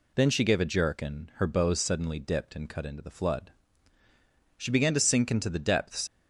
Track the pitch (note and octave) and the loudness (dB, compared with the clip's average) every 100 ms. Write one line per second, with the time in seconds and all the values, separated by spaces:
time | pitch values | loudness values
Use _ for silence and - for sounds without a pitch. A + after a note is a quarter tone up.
0 | _ - C3+ C3+ A2 G2+ F2 F#2+ D#2+ - | _ 2 2 2 2 2 2 2 0 0
1 | D2 D2 E2 - F2+ E2 F2 F2 - E2+ | -8 -8 -12 -4 -2 2 2 2 -2 -2
2 | E2 D#2 C#2 D#2 - D#2 D#2 - D2 C#2+ | -2 -6 -4 -4 -4 -12 -10 -8 -10 -12
3 | - - F2+ C2+ - _ _ _ _ _ | -14 -4 -2 -2 -6 _ _ _ _ _
4 | _ _ _ _ _ _ - B2+ D3 D3 | _ _ _ _ _ _ 0 2 4 2
5 | - B2 A#2+ A2+ G2+ E2+ D2+ F#2 - - | 2 2 2 0 0 -2 2 0 0 -10
6 | - _ | -10 _